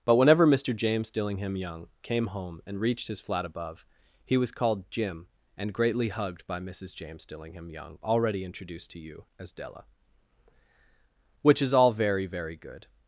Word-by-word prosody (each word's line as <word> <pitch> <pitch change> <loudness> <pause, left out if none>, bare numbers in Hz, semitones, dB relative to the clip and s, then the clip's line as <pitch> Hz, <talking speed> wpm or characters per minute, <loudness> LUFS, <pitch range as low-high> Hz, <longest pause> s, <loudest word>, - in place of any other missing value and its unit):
But 120 -1 +6
whenever 155 +7 +8
Mister 135 -3 +4
James 110 0 -1
Dillingham 100 -2 -4
Young 85 -3 -8
came 115 -1 -1
home 90 -4 -10
and 100 0 -9
reached 115 +1 -1
his 105 -3 -6
flat 90 0 -3
above 80 -1 -10 0.4
he 130 - +2
was 125 -2 0
called 110 -6 -1
"Jim" 90 -7 -5 0.3
and 105 +1 -5
greatly 115 +2 +1
hugged 100 -5 -7
by 90 -1 -6
Missus 95 0 -11
James 80 -2 -13
Dillingham 80 +2 -14
Young, 80 +1 -14
already 110 -4 0
introduced 90 -2 -12
to 85 - -13
you 80 -1 -16
as - - -13
Della. - - -14 1.6
Which 145 0 +7
is 135 0 0
all 125 -1 +8
very 100 -4 0
very 85 -3 -7
good. - - -17
100 Hz, 170 wpm, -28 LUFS, 85-115 Hz, 1.6 s, whenever